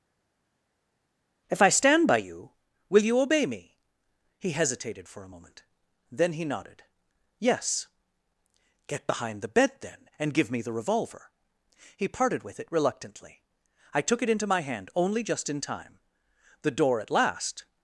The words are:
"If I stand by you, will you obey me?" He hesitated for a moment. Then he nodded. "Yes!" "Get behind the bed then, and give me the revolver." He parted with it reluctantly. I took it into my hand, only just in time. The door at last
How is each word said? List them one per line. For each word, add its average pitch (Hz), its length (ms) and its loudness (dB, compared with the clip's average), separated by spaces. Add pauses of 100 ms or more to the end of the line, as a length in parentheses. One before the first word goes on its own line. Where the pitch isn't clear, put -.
(1500)
"If 180 100 0
I 196 80 8
stand 294 380 4
by 120 120 4
you, 92 340 -12 (360)
will 208 140 6
you 233 180 2
obey 277 240 2
me?" 113 340 -10 (600)
He 180 140 -4
hesitated 123 540 -4
for - 160 -16
a 92 120 -16
moment. 85 320 -20 (460)
Then 165 240 0
he 165 100 -6
nodded. 117 400 -8 (540)
"Yes!" - 500 -2 (1000)
"Get - 180 -8
behind 110 340 -4
the 110 80 -8
bed 247 320 2
then, - 380 -16
and 151 160 -2
give 135 160 2
me 123 100 -2
the 113 140 -6
revolver." 151 580 -4 (640)
He 196 140 -4
parted 226 340 -2
with - 160 -14
it 117 100 -12
reluctantly. 127 720 -2 (520)
I 147 80 4
took 240 200 0
it 226 80 0
into 214 160 0
my 190 140 2
hand, 123 340 -8
only 202 300 0
just 160 240 -4
in 147 140 -4
time. - 380 -10 (600)
The 151 100 0
door 127 280 2
at - 100 -10
last 151 540 -2 (200)